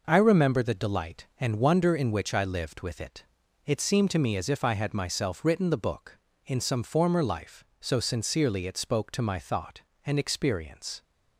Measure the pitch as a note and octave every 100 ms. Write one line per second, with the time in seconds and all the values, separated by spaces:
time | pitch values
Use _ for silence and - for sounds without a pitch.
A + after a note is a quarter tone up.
0 | - E3+ A3 F#3+ C#3 C3 A#2 G2 A2 G2
1 | E2 - - _ B2 G#2+ C3 F3+ F3 D#3+
2 | B2+ G#2 - G#2+ F#2+ F2+ D#2+ - F2 -
3 | E2 - _ _ _ _ - C#3+ - G3+
4 | G3+ E3 B2+ G2+ F#2 C#3 B2+ G#2 G#2+ G#2
5 | F2+ - G2+ F2+ D#3 E3 F3+ C#3 G2+ D2+
6 | - - _ _ - B2+ - B2+ A2 D#3
7 | F3 F3 B2+ D#2+ - - _ _ - B2+
8 | - A#2+ - D#3+ C#3+ G2 F2+ - - A2+
9 | - - A2+ F2+ - G#2 E2+ - _ _
10 | - C#3+ - - D3 F#2 D#2 - - -
11 | _ _ _